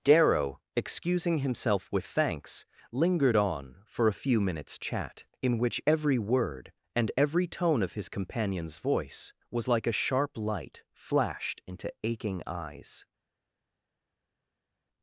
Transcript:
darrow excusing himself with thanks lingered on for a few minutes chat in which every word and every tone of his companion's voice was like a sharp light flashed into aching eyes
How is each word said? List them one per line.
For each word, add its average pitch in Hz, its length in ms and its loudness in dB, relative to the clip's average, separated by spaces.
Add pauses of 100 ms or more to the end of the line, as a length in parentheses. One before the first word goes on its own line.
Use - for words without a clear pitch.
darrow 107 560 6 (160)
excusing 170 640 0
himself 120 520 0
with 95 140 2
thanks 110 600 -2 (260)
lingered 143 460 4
on 82 500 0
for 113 220 2
a 104 60 4
few 120 260 2
minutes 87 380 -2
chat - 480 -6 (160)
in 120 160 2
which 117 280 0
every 151 320 2
word 101 540 -2 (240)
and 113 220 2
every 151 280 2
tone 165 360 0
of 90 120 -2
his 104 140 -4
companion's 95 680 -4
voice 104 560 -2 (180)
was 117 160 -2
like 117 180 0
a 117 60 2
sharp 135 460 -2
light 104 460 -6 (100)
flashed - 720 -2
into - 260 -8 (120)
aching 110 420 -4
eyes 76 600 -8 (2000)